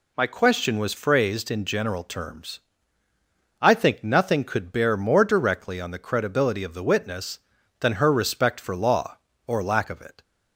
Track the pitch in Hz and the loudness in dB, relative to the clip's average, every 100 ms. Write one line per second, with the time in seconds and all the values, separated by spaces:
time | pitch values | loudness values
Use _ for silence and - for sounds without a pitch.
0 | _ - 127 - 240 233 - 107 104 - | _ -4 -4 2 2 4 0 0 -2 -2
1 | - 143 101 113 - 110 92 104 110 92 | 2 4 2 -2 -4 -4 -4 -4 -2 -4
2 | 87 95 85 82 - - _ _ _ _ | -6 -10 -10 -12 -16 -18 _ _ _ _
3 | _ _ _ _ _ _ 175 226 160 - | _ _ _ _ _ _ 4 6 2 0
4 | 110 143 185 156 120 117 90 117 117 104 | 0 0 2 -2 0 -6 -4 -2 0 0
5 | 101 165 208 202 113 92 - 92 87 90 | 2 2 4 2 0 -2 -6 -8 -8 -10
6 | - 120 107 110 135 98 90 87 98 208 | -4 -4 -2 0 0 -2 -6 -4 0 0
7 | - 90 - - _ _ _ _ 123 127 | 0 -10 -10 -12 _ _ _ _ -2 2
8 | 151 135 101 - 123 - - 90 110 107 | 2 2 0 0 0 0 -10 -2 2 0
9 | - - _ _ - 113 92 107 - 85 | -2 -14 _ _ -6 -4 0 0 -2 -10
10 | - - _ _ _ | -14 -20 _ _ _